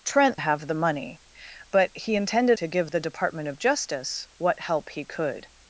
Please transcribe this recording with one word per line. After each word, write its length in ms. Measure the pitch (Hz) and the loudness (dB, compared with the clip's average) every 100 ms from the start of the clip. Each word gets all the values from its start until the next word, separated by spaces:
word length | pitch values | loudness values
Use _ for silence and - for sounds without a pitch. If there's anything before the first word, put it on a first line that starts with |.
Trent 380 | - 277 277 - | 2 4 4 2
have 280 | 156 151 151 | 0 0 -2
the 60 | |
money, 480 | 156 165 147 135 - _ - - - - | 0 0 0 -8 -14 _ -20 -20 -20 0
but 180 | 196 185 | 2 2
he 220 | - - 208 | -2 -2 0
intended 420 | 202 220 247 | 2 2 4
to 180 | 226 165 | 4 2
give 240 | 180 160 | 0 0
the 80 | 170 | -2
Department 480 | 156 - 175 165 151 | -4 -2 -4 -2 -8
of 100 | 139 | 0
Justice 720 | 247 285 - 139 131 - - _ | 0 0 -2 -6 -6 -10 -12 _
what 220 | 175 - | -2 -2
help 300 | - 156 - | -2 -2 -2
he 140 | 156 | -12
could. 440 | 147 - 151 101 - _ | -10 -4 -4 -4 -14 _